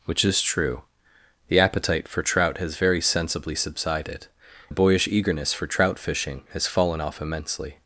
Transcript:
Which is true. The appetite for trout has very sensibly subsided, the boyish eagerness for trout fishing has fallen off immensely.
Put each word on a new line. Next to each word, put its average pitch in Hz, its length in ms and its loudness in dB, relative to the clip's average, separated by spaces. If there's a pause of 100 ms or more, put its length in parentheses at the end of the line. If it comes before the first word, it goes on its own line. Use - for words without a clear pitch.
Which - 200 0
is 98 160 2
true. 67 400 -2 (640)
The 92 120 6
appetite 90 480 2
for - 140 -4
trout 85 360 2
has 82 180 -4
very 92 260 2
sensibly 82 540 -2
subsided, - 720 -6 (400)
the - 100 -6
boyish 95 300 6
eagerness 98 440 0
for - 140 -4
trout - 320 2
fishing - 440 -6 (100)
has - 140 -4
fallen 85 340 2
off 76 200 -6
immensely. 78 640 -6